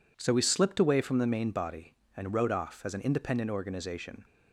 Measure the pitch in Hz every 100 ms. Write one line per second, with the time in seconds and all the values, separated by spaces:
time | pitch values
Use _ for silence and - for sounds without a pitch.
0 | _ _ - 123 - - 190 - 160 139
1 | - 127 120 113 113 101 85 80 82 _
2 | _ - 95 110 117 95 80 - 101 101
3 | 117 139 - 123 110 101 95 92 90 87
4 | - - - _ _